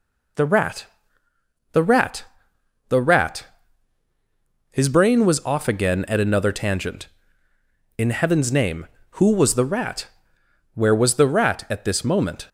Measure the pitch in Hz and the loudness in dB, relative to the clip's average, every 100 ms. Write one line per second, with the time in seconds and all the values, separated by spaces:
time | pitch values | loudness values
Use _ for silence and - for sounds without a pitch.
0 | _ _ _ - 147 208 - - - _ | _ _ _ -4 0 0 0 -10 -20 _
1 | _ _ _ _ _ _ _ 160 170 247 | _ _ _ _ _ _ _ 0 2 2
2 | - - - _ _ _ _ _ _ 127 | 2 -6 -18 _ _ _ _ _ _ 0
3 | 127 170 80 - - _ _ _ _ _ | 4 2 2 -6 -18 _ _ _ _ _
4 | _ _ _ _ _ _ _ - 135 151 | _ _ _ _ _ _ _ -4 2 4
5 | 202 247 208 151 135 147 - 98 95 92 | 4 4 2 0 -2 -4 -4 -2 0 0
6 | - 107 104 101 101 - 107 95 90 - | -2 -2 0 0 0 -2 -4 -4 -6 -10
7 | - _ _ _ _ _ _ _ _ - | -20 _ _ _ _ _ _ _ _ -4
8 | 117 117 165 165 123 139 101 80 82 _ | -4 -2 0 0 0 -2 -2 -6 -12 _
9 | _ - 202 208 139 123 131 208 190 - | _ 0 2 4 2 2 -2 -4 -6 -10
10 | - _ _ _ _ _ _ - 110 107 | -14 _ _ _ _ _ _ 0 2 4
11 | 123 127 139 175 190 - - 104 - - | 2 2 2 2 -2 -4 -8 -6 -4 -4
12 | 120 190 95 - - | -2 -2 -2 -6 -16